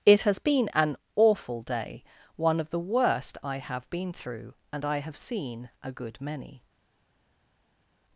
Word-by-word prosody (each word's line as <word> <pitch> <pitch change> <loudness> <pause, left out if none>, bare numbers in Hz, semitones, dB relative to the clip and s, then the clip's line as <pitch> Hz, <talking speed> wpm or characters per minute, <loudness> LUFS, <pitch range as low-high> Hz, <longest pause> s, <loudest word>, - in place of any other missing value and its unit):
It 205 0 +10
has 205 -3 +5
been 275 -6 +3
an 155 -2 +3 0.2
awful 210 - +4
day - - -6 0.3
one 165 0 +2
of 155 0 -5
the 170 - -1
worst 195 - +2
I 135 -1 -4
have 125 -2 -7
been 180 +1 -4
through, 120 -5 -10 0.2
and 145 -1 -5
I 145 0 0
have 150 +1 -7
seen 125 - -2
a 130 - -7
good 125 -2 -10
many. 140 -2 -9
150 Hz, 155 wpm, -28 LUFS, 130-190 Hz, 0.3 s, It